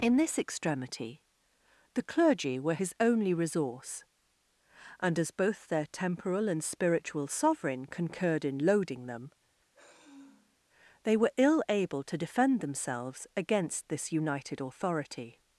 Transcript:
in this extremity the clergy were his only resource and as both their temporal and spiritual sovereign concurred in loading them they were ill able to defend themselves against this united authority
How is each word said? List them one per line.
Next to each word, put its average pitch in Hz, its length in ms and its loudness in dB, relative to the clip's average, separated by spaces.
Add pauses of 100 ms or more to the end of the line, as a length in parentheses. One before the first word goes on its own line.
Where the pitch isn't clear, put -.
in 233 140 4
this 311 240 2
extremity 135 840 -4 (680)
the - 80 0
clergy 196 580 2
were 165 200 0
his 185 240 -4
only 220 340 4
resource 156 720 -2 (960)
and 170 180 2
as 160 140 -2
both 196 340 0
their 151 200 -2
temporal 185 600 -2
and 160 160 -2
spiritual 160 640 0
sovereign 139 580 -2
concurred 160 600 -2
in 139 140 -2
loading 156 480 0
them 120 260 -12 (1700)
they 220 160 4
were 220 180 4
ill 285 320 6
able 180 360 0
to - 120 -6
defend 247 440 2
themselves 131 640 -6 (100)
against 190 540 -2
this - 220 -6
united 147 500 -2
authority 135 760 -6 (180)